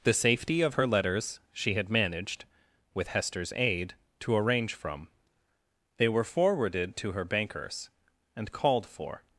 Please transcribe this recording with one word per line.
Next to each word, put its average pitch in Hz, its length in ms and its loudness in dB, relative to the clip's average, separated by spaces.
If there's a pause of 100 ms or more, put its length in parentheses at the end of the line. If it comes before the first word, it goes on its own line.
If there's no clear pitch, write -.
The 113 100 4
safety 123 480 2
of 151 140 2
her 135 120 4
letters 98 520 2 (120)
she - 220 -2
had 98 160 -2
managed, 98 560 0 (480)
with 92 160 -2
Hester's - 460 -4
aid, 92 420 -2 (260)
to 117 140 0
arrange 113 400 0
from. 76 340 -10 (920)
They 117 100 6
were 113 160 2
forwarded 110 720 0
to 104 160 -4
her 95 120 -4
bankers - 680 -6 (440)
and 110 180 -8
called 127 340 2
for. - 380 -10 (140)